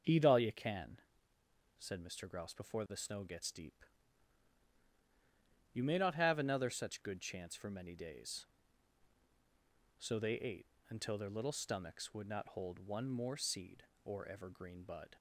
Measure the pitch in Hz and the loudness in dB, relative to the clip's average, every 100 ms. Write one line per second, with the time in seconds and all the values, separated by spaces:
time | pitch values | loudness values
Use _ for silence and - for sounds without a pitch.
0 | - 160 147 123 113 - 113 98 64 - | 8 10 12 10 8 0 -2 -2 -4 -12
1 | - _ _ _ _ _ _ _ - 95 | -20 _ _ _ _ _ _ _ -6 -6
2 | 85 - 95 90 82 - - 113 104 101 | -4 -8 -6 -6 -6 -8 -4 -2 -2 -4
3 | - 104 92 85 - - 78 _ - _ | -4 -4 -4 -4 -6 -6 -12 _ -20 _
4 | _ _ _ _ _ _ _ _ - _ | _ _ _ _ _ _ _ _ -20 _
5 | _ _ _ _ _ - _ 120 135 175 | _ _ _ _ _ -20 _ -2 2 2
6 | 190 165 165 151 139 135 123 - 107 - | 2 4 4 4 2 2 2 0 -4 -4
7 | - 92 - 92 85 - 104 98 87 85 | -6 -6 -6 -8 -8 -8 -6 -6 -8 -8
8 | 82 64 57 - - _ _ _ _ _ | -8 -8 -8 -8 -10 _ _ _ _ _
9 | - _ _ _ _ _ _ _ _ _ | -20 _ _ _ _ _ _ _ _ _
10 | - 113 110 117 127 95 - _ - 113 | -2 0 2 0 -2 -6 -12 _ -10 -6
11 | - 104 101 107 135 - - 101 85 - | -2 -2 -2 -2 -2 -2 -2 -2 -4 -8
12 | - 107 101 104 - - 92 90 95 104 | -8 -6 -2 -4 -4 -4 -4 -6 -4 -2
13 | 131 123 123 147 - 101 90 - - _ | 0 0 -2 -2 -2 -4 -8 -16 -20 _
14 | - 101 - 98 92 92 90 90 87 82 | -6 -6 -6 -8 -10 -10 -10 -10 -8 -8
15 | 80 - | -10 -16